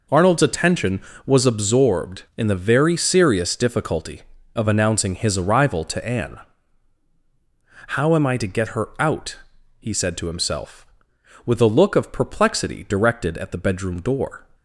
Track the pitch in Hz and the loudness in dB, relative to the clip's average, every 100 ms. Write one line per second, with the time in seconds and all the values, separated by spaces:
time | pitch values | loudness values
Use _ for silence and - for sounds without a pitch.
0 | _ 143 185 170 156 - 175 175 95 95 | _ 4 4 4 0 2 0 2 -2 -4
1 | - - - 131 127 110 101 123 135 87 | -8 -16 2 4 4 0 0 4 4 2
2 | - 92 - - 110 92 95 120 156 170 | -4 -14 -16 -4 -2 0 2 4 4 0
3 | - 185 170 98 85 - 120 110 - 80 | 2 4 4 2 -2 -2 -2 -2 -4 -6
4 | - 69 - - _ - 110 107 107 110 | -6 -18 -20 -20 _ -4 0 2 2 0
5 | 101 92 110 95 90 117 139 85 78 - | -2 -2 -2 -2 0 2 2 -2 -6 -8
6 | 101 120 71 - - _ _ _ _ _ | -6 -6 -6 -12 -20 _ _ _ _ _
7 | _ _ _ _ _ _ _ - - - | _ _ _ _ _ _ _ -20 -8 -2
8 | 151 165 139 127 101 113 110 - 104 - | 2 2 2 0 -2 -4 -4 -4 -6 -2
9 | 151 110 - - - _ _ _ - 101 | -2 -2 -8 -16 -20 _ _ _ -6 -4
10 | 92 85 85 82 - 76 - - _ _ | -4 -4 -8 -6 -4 -6 -8 -18 _ _
11 | _ _ _ - - 117 117 117 196 - | _ _ _ -12 -4 2 4 4 4 2
12 | - - 131 - 214 - - 52 - 98 | -2 -6 -6 0 0 0 -6 -8 -4 2
13 | 113 117 87 82 95 90 98 90 92 87 | 2 0 -6 -6 -8 -4 -2 -2 -6 -6
14 | 104 135 - - _ _ | -4 -4 -6 -8 _ _